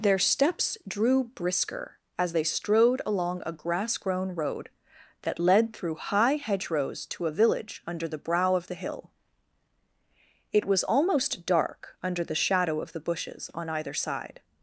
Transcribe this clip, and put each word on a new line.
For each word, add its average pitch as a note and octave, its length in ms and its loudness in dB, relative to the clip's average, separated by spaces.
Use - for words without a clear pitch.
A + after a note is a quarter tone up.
Their G3+ 160 4
steps - 680 0
drew B3 380 2
brisker - 720 -4
as F3 160 0
they D#3+ 140 2
strode A#3 600 2
along F3+ 400 0
a E3 60 -2
grass E3+ 460 -4
grown F#3 360 -2
road D3 360 -4
that - 160 -4
led G3+ 340 6
through D#3+ 220 -4
high A#3 420 2
hedgerows E3 720 -2
to - 200 -4
a D#3 40 0
village F#3 540 0
under F3 220 -4
the D3+ 100 -6
brow F3+ 380 2
of F3 120 -2
the F3+ 80 -6
hill. - 360 -8
It G#3 100 6
was F#3+ 220 2
almost C#4 600 2
dark - 560 0
under F3+ 220 -2
the D#3+ 100 -4
shadow E3+ 460 0
of - 140 -8
the D#3 80 -6
bushes - 520 -6
on E3 140 -6
either D#3 260 -6
side. - 460 -6